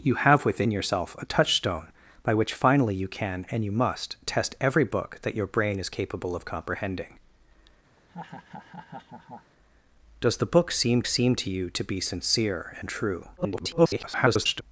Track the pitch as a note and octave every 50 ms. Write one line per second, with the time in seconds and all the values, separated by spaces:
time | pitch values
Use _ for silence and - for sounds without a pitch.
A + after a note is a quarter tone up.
0 | - C#3 A#2 - - C#3 C#3+ C#3 - A#2+ G2 - B2+ A#2 G#2 G2 F2+ - G#2 F#2
1 | D#2+ - - - - - - - D#3 - - - - G#2 F2 D#2+ D#2+ - _ _
2 | - - - - _ A#2+ A2 G#2+ A2 - - - - C3 C3+ C#3+ B2+ A2 G2 F#2+
3 | F#2+ F#2 - - A2 G2 F#2 F#2 F#2 - A#2 A#2 G#2+ G2+ G2+ A2+ B2+ G#2 - -
4 | - - - _ - - - A#2+ G#2+ - - - - C3+ B2+ E3 C3 G2+ - G2
5 | - - - - - A2 - A2 G2+ F2+ - A#2 G#2+ G#2 G2+ F#2+ F#2 - - -
6 | G2 - - F#2 F#2 F2+ F2 E2+ - - - D#2+ - - F2+ - G#2+ F#2+ F#2+ F2+
7 | - - - - _ _ _ _ _ _ _ _ _ - _ _ _ _ _ _
8 | _ _ _ F3 D#3 - - B2+ - - - D3 - - - F3+ - - - B2+
9 | - _ B2 A#2 - - B2+ - _ _ _ _ _ _ _ _ _ _ _ -
10 | - - - - - A#2+ - - A#2 - - E3+ F3 - - - - A#2+ A#2+ B2
11 | A2 - - - A#2+ B2 B2 - - G2 F#2+ F#2 F#2 F2+ - - - - G2+ F#2
12 | - - G2 F2 - - - B2 A2 G#2 F#2 E2 - - - - - F2+ - -
13 | A#2+ G#2 F#2 E2+ - - - - - - - - - - - E3 E3 - - -
14 | - - - - - B2+ G#2 G#2 - - - - - -